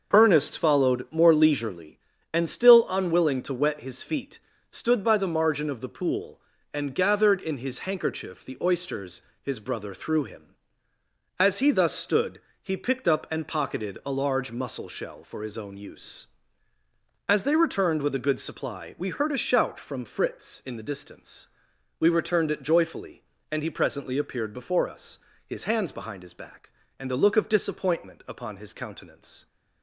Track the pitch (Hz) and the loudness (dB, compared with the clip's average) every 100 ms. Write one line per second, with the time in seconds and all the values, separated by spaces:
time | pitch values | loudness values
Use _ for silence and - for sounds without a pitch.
0 | _ 214 226 165 - - 160 143 131 123 | _ 6 8 6 4 0 2 4 4 0
1 | - 160 170 156 156 127 113 87 78 _ | -2 4 6 6 4 2 -4 -8 -16 _
2 | _ _ _ 170 165 - 240 233 226 185 | _ _ _ 0 2 6 10 10 8 -2
3 | 180 170 160 131 127 123 147 147 131 120 | 2 2 2 0 -4 0 0 -2 -8 -8
4 | - 151 101 - _ _ _ - 233 240 | -4 -6 -6 -18 _ _ _ -2 0 0
5 | 196 214 185 160 160 139 151 123 120 - | 2 2 2 0 0 0 -4 -4 -8 -4
6 | 175 117 82 78 _ _ _ 147 143 135 | -2 -2 -6 -16 _ _ _ -6 -4 0
7 | 190 202 208 190 160 139 131 123 - 196 | 2 4 4 2 -2 -4 -4 -4 -6 -2
8 | 143 - 104 90 - 131 175 175 - 110 | -2 -4 -10 -12 -12 -2 0 0 -2 -6
9 | 92 - _ _ - 123 107 117 101 107 | -8 -10 _ _ -6 -6 -4 -4 -6 -8
10 | - 156 117 80 78 _ _ _ _ _ | 0 0 0 -10 -20 _ _ _ _ _
11 | _ _ _ _ 196 185 277 190 170 - | _ _ _ _ 4 6 4 4 4 2
12 | - 151 98 90 _ _ - 233 - 254 | 2 2 2 -8 _ _ -6 -4 -2 0
13 | 180 156 - 160 156 156 139 127 107 95 | 2 0 0 -6 -2 -2 -2 -2 -6 -6
14 | 143 135 139 135 123 117 123 - 95 - | -4 -2 0 0 -2 -6 -6 -6 -8 -8
15 | 95 76 85 110 107 107 101 98 101 78 | -10 -12 -12 -8 -6 -6 -8 -10 -12 -8
16 | - - - _ _ _ _ _ _ _ | -6 -6 -10 _ _ _ _ _ _ _
17 | _ _ - 202 220 320 330 - 185 156 | _ _ 0 2 2 2 2 2 0 0
18 | 143 131 143 127 - - 127 98 85 - | 0 0 0 0 -4 -4 -8 -8 -12 -6
19 | 185 165 285 277 - 247 131 - - 131 | -6 -2 -2 0 2 2 2 -4 -8 -6
20 | 117 - 175 - - - 135 117 110 139 | -6 -2 -2 -2 -6 -6 -6 -8 -4 -6
21 | - 80 - - - _ _ _ _ _ | -6 -14 -10 -10 -10 _ _ _ _ _
22 | 165 165 160 175 156 151 143 165 165 117 | 2 2 0 0 0 -2 2 4 2 -4
23 | 82 76 _ _ _ 156 160 156 139 143 | -10 -16 _ _ _ -4 -4 0 0 0
24 | 131 131 139 123 110 110 - 180 110 76 | -2 -2 -2 -4 -6 -8 -2 0 0 -6
25 | - - _ _ _ 110 - 226 180 - | -10 -10 _ _ _ -6 -2 -2 -2 -6
26 | 101 98 110 - 87 - - _ _ _ | -10 -10 -12 -14 -16 -18 -20 _ _ _
27 | 131 127 202 214 - 208 - - 185 170 | -6 0 2 2 2 0 0 -2 -2 -2
28 | 95 87 - 120 117 101 104 - 117 95 | -6 -16 -14 -10 -8 -8 -10 -8 -10 -10
29 | 87 78 - - - _ _ _ | -16 -14 -10 -10 -12 _ _ _